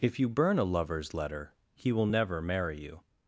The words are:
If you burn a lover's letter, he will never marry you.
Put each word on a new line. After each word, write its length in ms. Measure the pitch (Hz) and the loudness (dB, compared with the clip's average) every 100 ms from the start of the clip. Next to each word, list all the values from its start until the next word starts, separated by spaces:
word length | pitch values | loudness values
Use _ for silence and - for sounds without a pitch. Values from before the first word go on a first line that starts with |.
If 180 | 123 - | 0 2
you 100 | 123 | 0
burn 280 | 113 175 196 | 2 2 2
a 60 | |
lover's 500 | 95 87 80 80 76 | 2 2 0 -4 -4
letter, 400 | 82 73 76 73 _ _ | -6 -4 -6 -10 _ _
he 160 | _ 131 | _ 0
will 160 | 113 | 2
never 360 | 107 110 101 85 | 2 2 0 -2
marry 380 | 85 92 87 76 | -2 -2 -2 -6
you. 220 | 73 80 _ _ | -12 -16 _ _